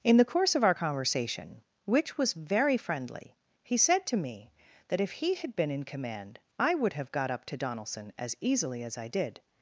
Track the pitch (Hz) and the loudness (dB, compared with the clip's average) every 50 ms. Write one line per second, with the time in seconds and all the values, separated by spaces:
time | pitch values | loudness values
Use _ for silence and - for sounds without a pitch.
0 | _ 233 233 240 240 - - 339 381 359 - 285 233 190 175 - 175 156 143 135 | _ 8 8 8 8 6 4 2 2 4 4 4 4 4 4 4 0 -2 -2 -2
1 | 131 - - 135 120 113 - - 87 - - 110 _ _ _ _ _ - 214 294 | -2 0 0 -2 -2 -2 -6 -8 -10 -14 -16 -20 _ _ _ _ _ 2 2 2
2 | 311 - - - 277 - - 160 156 147 196 214 269 294 269 226 - - 165 135 | 2 0 -2 -2 -2 -2 -2 -6 -4 -2 0 2 4 2 2 0 0 -4 -4 -4
3 | 127 120 - - - - _ _ _ _ _ _ _ - 247 226 - 302 349 381 | -4 -8 -10 -12 -14 -16 _ _ _ _ _ _ _ -2 2 4 4 4 4 2
4 | 381 - 254 208 156 127 113 98 101 - _ _ _ - - - _ _ 175 180 | 2 -2 -2 -2 -2 -4 -6 -10 -16 -20 _ _ _ -20 -20 -20 _ _ 0 0
5 | 202 185 - - 302 349 381 - - 269 214 - 160 147 143 143 139 - - 139 | 0 -2 -2 -4 -2 -2 -2 -2 -4 -6 0 0 0 0 0 -4 -6 -6 -8 -6
6 | 135 120 110 104 98 98 120 - _ _ _ - 240 302 359 320 254 196 - 147 | -6 -6 -6 -8 -10 -12 -16 -20 _ _ _ 0 0 2 2 2 0 0 0 -2
7 | 135 - - 147 135 131 127 123 _ - 139 127 143 127 117 110 107 - - 107 | -8 -4 -2 -2 0 0 -2 -4 _ -10 -6 -4 -4 -4 -4 -6 -8 -10 -10 -10
8 | 104 104 - - 120 120 - _ - 247 269 254 165 131 123 120 120 117 - 120 | -10 -12 -10 -8 -8 -8 -8 _ -2 0 0 0 0 -2 -4 -6 -6 -8 -8 -8
9 | 113 120 - 196 160 117 - - _ _ _ _ | -10 -4 -2 -2 -2 -2 -6 -14 _ _ _ _